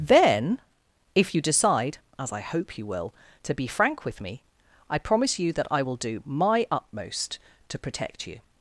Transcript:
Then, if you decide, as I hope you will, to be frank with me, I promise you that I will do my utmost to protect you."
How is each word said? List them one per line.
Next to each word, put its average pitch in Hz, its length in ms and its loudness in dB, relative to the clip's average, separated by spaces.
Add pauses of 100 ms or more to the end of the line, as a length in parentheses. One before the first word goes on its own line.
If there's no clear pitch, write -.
Then, 180 560 6 (540)
if - 220 2
you 160 60 4
decide, 147 580 2 (180)
as 135 140 -6
I 104 100 -6
hope - 340 -6
you 107 120 -10
will, 92 260 -6 (300)
to 147 100 -4
be 135 140 -4
frank 262 360 0
with - 160 -6
me, 104 220 -10 (480)
I 151 100 -2
promise 226 400 2
you 170 140 0
that - 180 -2
I 143 120 2
will 131 160 -2
do 113 280 -6
my 190 460 2
utmost - 680 -6 (300)
to - 100 -8
protect - 480 -8
you." - 140 -14 (200)